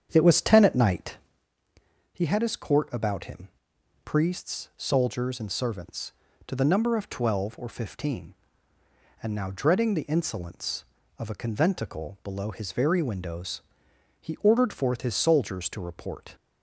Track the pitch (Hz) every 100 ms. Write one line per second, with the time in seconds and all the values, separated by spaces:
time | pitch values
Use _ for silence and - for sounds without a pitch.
0 | _ 160 175 - - 220 202 127 110 92
1 | - - _ _ _ _ _ _ _ _
2 | _ _ 160 208 226 - - 147 147 117
3 | 107 101 - - 95 _ _ _ _ _
4 | - 151 165 180 - - - _ - 135
5 | 123 120 127 127 104 - 123 98 87 -
6 | - _ _ _ - 127 139 196 233 226
7 | - - 120 98 101 - 120 - 113 -
8 | 151 104 85 - _ _ _ _ _ _
9 | _ _ 113 107 95 95 147 190 226 190
10 | - 160 - 98 87 - - - _ _
11 | _ _ 107 107 117 104 175 185 107 80
12 | 78 98 101 98 104 - 104 - 143 180
13 | 139 98 87 85 92 - _ _ _ _
14 | _ _ - 160 208 226 240 - 127 123
15 | 123 - - 160 - 92 - - 87 -
16 | 98 80 - - _ _